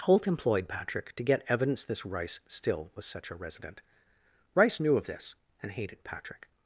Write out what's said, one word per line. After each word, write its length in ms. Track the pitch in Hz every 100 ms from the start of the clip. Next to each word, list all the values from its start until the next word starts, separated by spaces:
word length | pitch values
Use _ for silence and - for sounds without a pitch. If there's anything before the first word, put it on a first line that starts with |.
Holt 260 | - 185 196
employed 400 | 170 123 101 90
Patrick 480 | 92 90 - -
to 80 | -
get 200 | 123 135 -
evidence 360 | 120 131 131
this 220 | - 107
Rice 340 | 101 92 87 - -
still 440 | - - 85 80
was 100 | -
such 240 | - 90 -
a 60 |
resident. 460 | 85 85 - 80 98 _ _ _ _ _ _ _
Rice 240 | 175 226 -
knew 180 | 151 127
of 80 |
this 300 | 92 78 - - _ _
and 100 | 104
hated 320 | 98 101 -
Patrick. 460 | - - - - - _